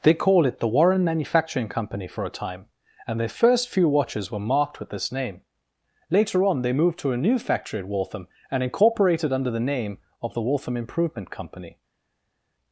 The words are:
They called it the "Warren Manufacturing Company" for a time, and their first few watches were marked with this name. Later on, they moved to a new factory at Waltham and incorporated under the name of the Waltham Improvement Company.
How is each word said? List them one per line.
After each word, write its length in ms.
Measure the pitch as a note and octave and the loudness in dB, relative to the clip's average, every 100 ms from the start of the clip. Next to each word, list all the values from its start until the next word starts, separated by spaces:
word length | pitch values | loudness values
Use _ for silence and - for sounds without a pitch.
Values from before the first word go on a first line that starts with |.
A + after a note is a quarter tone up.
They 100 | D3+ | 6
called 320 | E3 F#3+ F#3+ C#3+ | 4 4 4 4
it 120 | - | 0
the 80 | A2+ | 0
"Warren 360 | A#2+ F3 F#3+ | 2 4 2
Manufacturing 640 | E3+ E3 C#3 E3 - C#3 G#2+ | 0 -2 2 0 0 -6 -4
Company" 380 | - G#2 G2+ F#2 | -4 -4 -6 -8
for 180 | - | -6
a 60 | F#2+ | -6
time, 340 | - G2 F#2 G2 _ _ _ - | -6 -8 -8 -16 _ _ _ -6
and 120 | A#2 | -2
their 100 | A2+ | -4
first 400 | - A#3 B3 - | 2 4 4 0
few 180 | - E3 | 2 4
watches 440 | C#3+ C3+ A2 G2 | 2 0 -4 -4
were 80 | G#2+ | -4
marked 400 | G#2+ C#3+ C#3+ - | 0 0 0 -6
with 100 | G#2 | -10
this 220 | G2+ - | -8 -6
name. 300 | C3 B2 F2+ _ _ _ _ _ _ _ | -6 -6 -8 _ _ _ _ _ _ _
Later 340 | F#3 G#3+ F#3 | 0 2 2
on, 200 | G3 D3 | 2 2
they 100 | B2 | 0
moved 240 | C3 E3+ - | 2 2 2
to 120 | C#3 | -2
a 60 | B2 | 0
new 200 | E3 B3+ | 2 0
factory 420 | - A#2 - G#2+ | 0 -2 -2 -8
at 80 | F#2+ | -4
Waltham 400 | G2+ F#2+ G2+ F#2 _ _ | -2 -2 -6 -12 _ _
and 140 | C3 | -2
incorporated 680 | B2+ - A3 A3+ F#3+ E3 F#3+ | -2 4 4 4 2 2 0
under 200 | C3 B2+ | 0 -2
the 80 | A2+ | 0
name 400 | B2+ C#3+ G#2+ G2 _ _ | -2 -2 -4 -8 _ _
of 100 | A#2+ | -6
the 80 | - | -4
Waltham 340 | A2+ C#3 - | -2 -2 -2
Improvement 540 | B2 A#2 - E3+ - F#2+ | -6 -4 -2 -2 -4 -10
Company. 480 | - E2+ - F2 - _ _ _ _ _ _ _ _ _ | -10 -10 -10 -14 -16 _ _ _ _ _ _ _ _ _